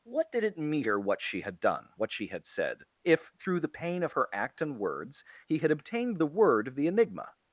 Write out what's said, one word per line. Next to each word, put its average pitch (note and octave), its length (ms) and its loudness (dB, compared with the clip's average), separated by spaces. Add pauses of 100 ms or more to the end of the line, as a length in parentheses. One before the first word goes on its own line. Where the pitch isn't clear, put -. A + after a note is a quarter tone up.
What C#4+ 280 -2
did A#3 120 2
it G3+ 140 0
meter D3 420 2
what G2 220 0
she F#2 200 -4
had F2+ 180 -8
done, D#2 360 0
what G#2+ 160 -4
she G#2 160 -6
had F2 180 -8
said, C#2 380 -4 (200)
if D#3+ 340 4
through F3+ 220 -2
the D#3 80 -2
pain F3 360 -6
of D#3 100 -4
her C3 200 0
act G#2+ 280 -4
and D3 180 -4
words C#3 440 -6 (240)
he D#3 120 0
had D#3 120 2
obtained A3 500 -2
the D#3+ 80 2
word D3 400 4
of C3 100 -8
the C#3+ 100 2
enigma! F3+ 480 0 (180)